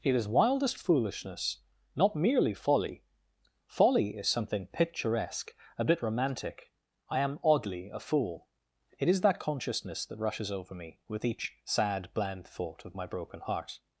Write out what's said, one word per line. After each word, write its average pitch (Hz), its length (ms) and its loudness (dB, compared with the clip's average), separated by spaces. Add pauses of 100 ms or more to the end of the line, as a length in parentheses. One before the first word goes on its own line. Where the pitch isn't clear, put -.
It 131 120 4
is 113 120 2
wildest 240 500 2
foolishness. 104 800 0 (360)
Not 196 200 2
merely 165 400 2
folly. - 480 0 (640)
Folly 110 500 2
is 101 100 -4
something 104 460 -2
picturesque - 760 -2 (260)
a 117 80 0
bit 165 160 2
romantic. 117 720 -2 (380)
I 127 100 0
am 139 240 -2
oddly 101 500 2
a 107 60 -6
fool. 101 480 -2 (500)
It 139 100 0
is 180 140 2
that 190 180 4
consciousness 123 680 -4
that 110 100 -8
rushes 107 340 -2
over 95 220 -6
me 85 340 -12
with 107 160 -4
each - 420 -4
sad 101 500 0
bland 98 320 -2
thought 85 380 -8
of 90 100 -12
my 95 100 -4
Broken 87 360 -8
Heart. - 380 -4 (220)